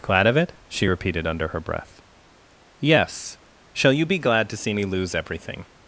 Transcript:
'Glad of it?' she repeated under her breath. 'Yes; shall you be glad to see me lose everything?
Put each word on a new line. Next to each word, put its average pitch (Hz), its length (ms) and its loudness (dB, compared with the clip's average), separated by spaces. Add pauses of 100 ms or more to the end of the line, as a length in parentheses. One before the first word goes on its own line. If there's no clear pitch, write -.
'Glad 98 260 4
of 120 100 4
it?' 170 160 0 (140)
she - 180 0
repeated 87 420 0
under 80 220 -2
her 82 120 -6
breath. 82 420 -10 (760)
'Yes; - 600 0 (340)
shall 135 200 4
you 156 120 2
be 180 140 0
glad 113 300 2
to 110 80 -8
see 107 160 -4
me 104 120 0
lose 92 300 -2
everything? 85 500 -8 (220)